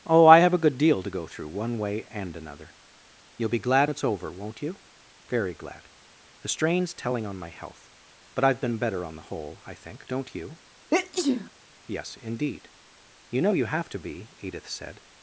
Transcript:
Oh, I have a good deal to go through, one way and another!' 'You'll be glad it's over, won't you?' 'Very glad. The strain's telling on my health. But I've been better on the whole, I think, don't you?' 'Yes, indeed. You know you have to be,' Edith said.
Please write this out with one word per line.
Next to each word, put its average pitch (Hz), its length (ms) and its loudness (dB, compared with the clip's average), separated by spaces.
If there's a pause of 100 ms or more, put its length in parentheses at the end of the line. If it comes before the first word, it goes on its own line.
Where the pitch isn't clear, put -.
Oh, 165 200 8
I 160 140 12
have 175 140 6
a 175 80 0
good 143 180 2
deal 139 240 4
to 98 80 -4
go 85 160 -6
through, 78 220 -10
one 113 280 -4
way 104 320 -4
and 95 260 -8
another!' 78 380 -14 (640)
'You'll 113 200 0
be 110 100 -4
glad 139 240 4
it's - 140 -4
over, 92 300 -2
won't 101 280 -10
you?' 170 180 -6 (500)
'Very 101 260 -2
glad. - 340 -14 (520)
The - 80 -8
strain's 175 440 0
telling 123 320 -4
on 98 120 -8
my 85 140 -10
health. - 380 -16 (460)
But 123 80 0
I've 131 180 2
been 120 180 -2
better 98 260 -2
on 80 100 -10
the 80 140 -14
whole, 80 360 -10
I 92 100 -14
think, - 320 -16
don't 131 280 -6
you?' 92 240 -10 (1300)
'Yes, 82 300 -8
indeed. 117 520 -6 (600)
You 123 100 0
know 202 120 2
you 143 120 2
have 156 240 -4
to 101 100 -8
be,' 85 420 -12
Edith 85 280 -10
said. - 320 -12 (220)